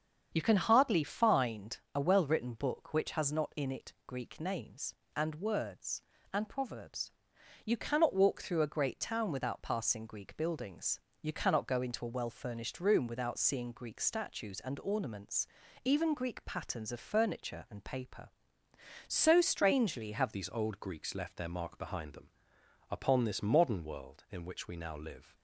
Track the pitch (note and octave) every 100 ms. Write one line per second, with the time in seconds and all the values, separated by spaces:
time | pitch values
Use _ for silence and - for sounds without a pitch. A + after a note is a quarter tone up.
0 | _ _ _ D#3+ - G3+ - A#3 C#4 F#3
1 | D3 - A3+ D#3 B2 A2 G2+ - _ C#3+
2 | D3 G3 C#3 D#3 A#2+ A#2 C3+ - - D#3
3 | - - C#3 D3+ D#3 - C3+ C3 - _
4 | - B2+ - - E3 F3+ - A2+ - _
5 | _ - D#3 D3+ G#3 G3 G#2+ F#2 - -
6 | _ _ _ G3+ G#3+ - B3 A#2+ F2 -
7 | - _ _ _ - - - A#3+ - D4+
8 | D#4+ F#3+ G3 - - E3+ D3+ - C#3 -
9 | - A3+ G#3+ C#3 B2 - - A#2+ - A2
10 | A2 G#2+ G2 - E3 D#3 G#2+ E2+ - -
11 | _ _ D3+ - G3 D3+ - B2+ B2+ -
12 | A#2+ B2 A#2+ - B2+ A#2 A2+ - F#3 G#3
13 | A#2+ A#2 A#2+ - - C3 A#2+ A#2 A#2+ -
14 | - A3 G#3 - G#2+ F#2+ B2+ C#3 - G#3+
15 | D#3 G#2 G#2 - - - - - B3+ D4
16 | D#4+ D4+ B3+ - - F3+ - A#2 A2 A#2+
17 | - G#3+ A3+ - - D#3+ - - - C3
18 | B2+ - - _ _ _ _ _ - -
19 | - - D#4 F4 E4+ - D4 C#4 A3 -
20 | G#2+ G#2 B2+ G2+ F2+ A#2 A2 - G2 D#2+
21 | - F#2+ F2+ - E2+ F2 E2+ - E2 F2+
22 | D2+ D2 C#2+ _ _ _ _ _ _ -
23 | - C3 A2+ - G#2 C#3+ D#3 F#2+ D#2 D2
24 | C2 C#2 _ F2+ E2+ - - E2+ E2 D2+
25 | D#2 C2+ - _